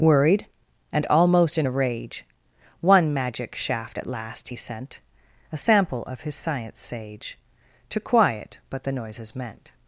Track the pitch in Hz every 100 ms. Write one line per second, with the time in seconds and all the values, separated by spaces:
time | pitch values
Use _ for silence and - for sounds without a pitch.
0 | 160 143 147 208 - _ _ _ _ -
1 | - 156 180 180 165 - 139 131 131 117
2 | 117 - _ _ _ _ _ _ 175 190
3 | 160 143 127 - 117 - - 117 113 -
4 | - 120 113 113 - 120 - 113 135 -
5 | _ _ _ _ _ 147 - 214 180 123
6 | - 127 156 - - 135 113 - - 117
7 | 107 107 - - _ _ _ _ _ 208
8 | - 233 165 110 - - _ 135 - 135
9 | 110 107 110 131 120 - - _